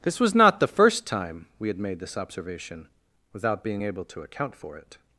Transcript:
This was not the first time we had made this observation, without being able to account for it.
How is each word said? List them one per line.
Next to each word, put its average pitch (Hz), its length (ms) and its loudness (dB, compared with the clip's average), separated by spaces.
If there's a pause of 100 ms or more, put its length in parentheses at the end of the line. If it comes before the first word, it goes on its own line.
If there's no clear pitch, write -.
This 170 160 -2
was 226 140 4
not 220 260 8
the - 80 4
first 226 380 4
time 82 400 -8 (140)
we 110 80 -4
had 101 100 -4
made 98 220 -6
this 90 180 -10
observation, 87 720 -10 (460)
without 107 300 -4
being 104 200 -4
able 95 240 -6
to - 160 -14
account 117 340 -10
for 76 220 -14
it. - 200 -20 (200)